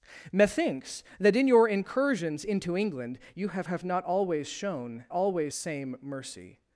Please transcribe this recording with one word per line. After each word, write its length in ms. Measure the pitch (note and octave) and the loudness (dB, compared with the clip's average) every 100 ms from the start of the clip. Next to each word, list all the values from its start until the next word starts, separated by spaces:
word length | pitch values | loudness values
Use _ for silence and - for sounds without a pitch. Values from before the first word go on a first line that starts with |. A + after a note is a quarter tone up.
| - - - | -20 -20 -4
Methinks 720 | F#3 G#3 - E4 C3+ - - - - | 4 4 4 0 -2 -8 -14 -16 2
that 160 | G3+ | 4
in 120 | G#3 C4+ | 6 6
your 200 | A#3 A3+ | 8 8
incursions 760 | G3 F#3+ C4 C#4+ G#3+ E3+ D3 | 2 0 0 2 0 -2 -4
into 320 | G#3 G3 F3 | -2 -2 -2
England 440 | F3 G#3+ C3+ A#2+ B2+ - | -2 -2 -4 -8 -12 -14
you 140 | - G3 | -8 -6
have 200 | F3+ | -4
have 220 | E3+ E3+ | -4 -4
not 220 | F3+ F3+ | -2 -2
always 420 | F3+ F#3 F#3+ D#3 C#3 | 0 0 2 0 -2
shown 580 | - G3+ D#3 A#2+ A#2 - | -6 -6 -4 -8 -12 -6
always 420 | F3 G3 F3+ D3 | 0 0 0 -2
same 440 | - F3 D3 C3+ B2 | -4 -6 -6 -6 -8
mercy." 560 | C#3 C3+ B2 - F#2 A2+ _ | -10 -10 -12 -16 -18 -20 _